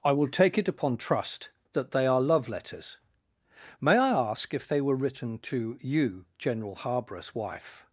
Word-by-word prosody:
"I 145 - +5
will 145 0 +3
take 185 +7 +5
it 210 -1 +2
upon 145 -9 0
trust - - -2 0.2
that - - -2
they 130 -1 +3
are 130 0 +5
love 160 +4 +3
letters. - - -10 0.8
May - - +6
I 265 +1 +5
ask 115 - 0
if 140 - -4
they 145 -1 +1
were 140 -1 +2
written 130 -4 -4 0.2
to 115 -2 -3
you 130 - 0
General 110 -5 -3
Harborough's 125 +1 -5
wife?" - - -8
135 Hz, 175 wpm, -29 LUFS, 120-145 Hz, 0.8 s, May